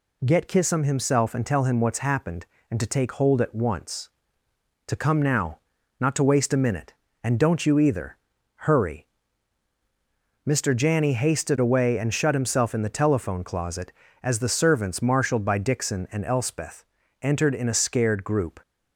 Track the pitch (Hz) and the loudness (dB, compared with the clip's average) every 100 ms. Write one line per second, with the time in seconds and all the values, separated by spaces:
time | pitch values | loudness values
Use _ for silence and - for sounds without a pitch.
0 | _ _ 127 170 - 190 170 165 143 135 | _ _ 0 0 2 0 0 0 0 -2
1 | - 123 113 117 113 143 131 120 113 - | 0 2 2 -2 0 0 2 2 0 0
2 | 139 139 - 87 - _ _ 113 107 139 | -4 -4 -4 -10 -14 _ _ -6 -2 -2
3 | 127 - 139 131 117 110 117 85 - - | -4 0 2 4 0 0 -2 -2 -6 -12
4 | - _ _ _ _ _ _ _ - - | -14 _ _ _ _ _ _ _ -8 -2
5 | 143 156 139 123 85 78 _ _ _ _ | 0 2 2 0 -2 -8 _ _ _ _
6 | 131 139 139 143 - 139 131 87 - _ | -2 2 2 4 2 0 0 -2 -10 _
7 | _ _ 117 117 160 170 151 147 151 90 | _ _ -2 2 2 2 2 4 4 0
8 | 69 - _ _ _ _ - 147 87 71 | -8 -16 _ _ _ _ 2 2 2 -6
9 | _ _ _ _ _ _ _ _ _ _ | _ _ _ _ _ _ _ _ _ _
10 | _ _ _ _ - 147 143 123 147 160 | _ _ _ _ -2 0 0 2 2 2
11 | 147 120 151 156 - 131 123 127 123 117 | 0 0 0 0 0 0 2 2 2 0
12 | 117 - 156 143 127 131 117 113 107 - | -2 0 0 0 0 0 0 -2 -4 0
13 | 151 135 - 90 90 92 87 85 90 _ | 2 2 -2 -6 -6 -6 -6 -8 -12 _
14 | _ _ - 113 120 - 165 139 98 - | _ _ -4 -2 -2 2 2 2 0 -2
15 | 120 131 123 120 101 101 98 131 - 98 | 0 2 0 -2 0 0 0 -2 -4 -6
16 | 90 104 92 127 - - 80 - _ _ | -4 -6 -2 -2 -2 -8 -14 -16 _ _
17 | _ _ 131 143 151 117 120 110 - 127 | _ _ -2 0 0 0 -2 -2 0 2
18 | 113 104 98 107 82 - _ _ _ | 2 0 0 -2 -2 -8 _ _ _